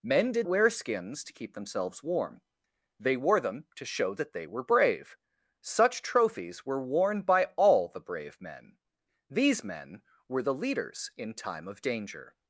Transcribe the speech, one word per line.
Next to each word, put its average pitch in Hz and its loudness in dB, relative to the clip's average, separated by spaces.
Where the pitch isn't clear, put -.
Men 160 4
did 220 0
wear 202 4
skins 110 -4
to - -16
keep - -12
themselves 98 -6
warm. 135 -2
They 131 0
wore 156 2
them 120 -4
to - -12
show 101 -2
that - -6
they 82 -8
were 117 -8
brave. 139 2
Such - 2
trophies 101 0
were 135 -2
worn 185 0
by 185 4
all 139 6
the 92 -10
brave 78 -8
men. 67 -16
These 254 2
men 82 -12
were 131 -2
the 135 0
leaders - -6
in 110 -8
time 85 -10
of 101 -14
danger. 101 -6